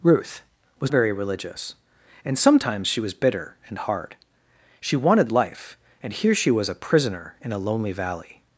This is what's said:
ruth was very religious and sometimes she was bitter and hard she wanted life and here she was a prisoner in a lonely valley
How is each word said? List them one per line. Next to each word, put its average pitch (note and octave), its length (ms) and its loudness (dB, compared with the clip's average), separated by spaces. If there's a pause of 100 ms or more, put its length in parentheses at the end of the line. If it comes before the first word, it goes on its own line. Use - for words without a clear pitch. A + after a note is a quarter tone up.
ruth E3 380 2 (380)
was C3+ 120 -2
very A#2 200 2
religious G2 640 -8 (480)
and C3+ 140 -4
sometimes B2 500 4
she - 140 -2
was G2+ 100 -4
bitter G#2 460 0 (100)
and G#2 100 -10
hard - 380 -6 (640)
she - 160 -2
wanted D3 340 4
life - 460 -2 (260)
and A2 120 -8
here G#3+ 200 2
she D3+ 160 0
was G#2 200 0
a - 60 -8
prisoner G2 680 0
in A2+ 100 -8
a G#2 60 -4
lonely G#2+ 340 -2
valley F2+ 520 -8 (140)